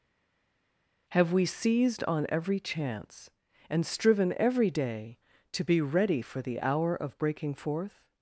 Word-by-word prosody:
Have 180 -2 +4
we 185 -1 +4
seized 230 +5 +1
on 155 -3 0
every 195 +5 -1
chance, 145 - -6 0.4
and 160 +2 0
striven 205 -5 +3
every 235 -2 +3
day 115 -6 -5 0.4
to 185 - -1
be 170 -1 +4
ready 170 - +2
for 130 +3 -8
the 120 -1 -6
hour 160 +6 +1
of 145 -4 -8
breaking 150 -1 -2
forth? 160 +8 -7
165 Hz, 140 wpm, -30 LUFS, 145-190 Hz, 0.4 s, Have